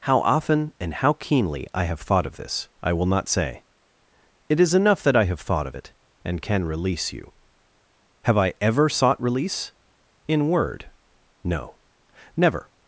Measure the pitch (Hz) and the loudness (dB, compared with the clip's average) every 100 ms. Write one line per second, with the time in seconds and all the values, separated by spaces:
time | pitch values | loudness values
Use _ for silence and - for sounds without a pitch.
0 | - 131 - 147 - 151 151 _ 85 76 | 2 2 2 0 0 -2 -2 _ -8 0
1 | 135 156 - 143 92 71 - - 85 82 | 0 0 0 2 2 -4 -6 -4 -2 -4
2 | - 95 73 - - - - _ - 85 | 0 0 0 -10 -8 -8 -10 _ -2 0
3 | 90 95 - - 71 58 _ _ _ _ | 2 0 0 -2 -2 -6 _ _ _ _
4 | _ _ _ _ _ 156 175 180 208 196 | _ _ _ _ _ 2 4 4 2 2
5 | 147 123 95 85 - 82 67 64 - _ | 4 4 2 -2 -2 -4 -4 -10 -18 _
6 | _ _ 90 87 - 104 82 80 92 85 | _ _ -6 -6 -2 -2 -2 -2 -4 -4
7 | - 65 - _ _ _ _ _ _ _ | -6 -10 -16 _ _ _ _ _ _ _
8 | _ _ - 104 92 - 107 120 151 - | _ _ 2 2 2 0 0 2 0 2
9 | 127 - 123 123 180 - - _ _ _ | 2 2 -2 -2 -4 -8 -12 _ _ _
10 | _ _ - 156 147 170 78 50 - _ | _ _ -2 0 2 0 -2 -6 -16 _
11 | _ _ _ _ 87 80 60 _ _ _ | _ _ _ _ -4 -4 -4 _ _ _
12 | _ - - - 175 85 - _ | _ -20 -10 2 2 2 -10 _